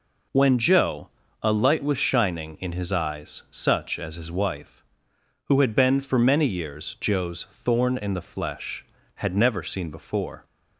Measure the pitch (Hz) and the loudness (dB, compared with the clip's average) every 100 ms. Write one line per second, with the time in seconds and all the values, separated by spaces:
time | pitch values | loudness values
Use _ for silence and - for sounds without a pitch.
0 | _ _ _ 135 139 123 131 185 90 73 | _ _ _ 2 4 4 4 4 2 -4
1 | 90 _ _ _ 110 107 123 151 143 139 | -12 _ _ _ 0 2 2 2 0 -2
2 | - 127 98 82 78 - 90 85 87 92 | 0 2 2 -2 -8 -6 -6 -4 0 0
3 | 78 76 76 - - - - 95 - - | -2 -6 -10 -14 -10 -2 0 0 -2 -8
4 | 80 80 80 87 98 73 73 _ _ _ | -6 -8 -6 0 0 -2 -12 _ _ _
5 | _ _ _ _ _ 139 131 110 127 135 | _ _ _ _ _ 2 4 4 4 2
6 | 135 123 123 147 143 92 78 73 - - | 2 2 4 4 2 -2 -6 -8 -12 -6
7 | - 95 90 85 - _ - 117 123 127 | -2 0 -2 -6 -12 _ 0 2 2 0
8 | 101 95 - - 80 73 - - _ _ | -2 -2 -4 -6 -4 -6 -10 -12 _ _
9 | _ - 101 92 123 107 - 95 85 78 | _ -6 -2 2 2 0 -6 -6 -6 -8
10 | - 107 82 69 _ _ _ | -6 -4 -4 -10 _ _ _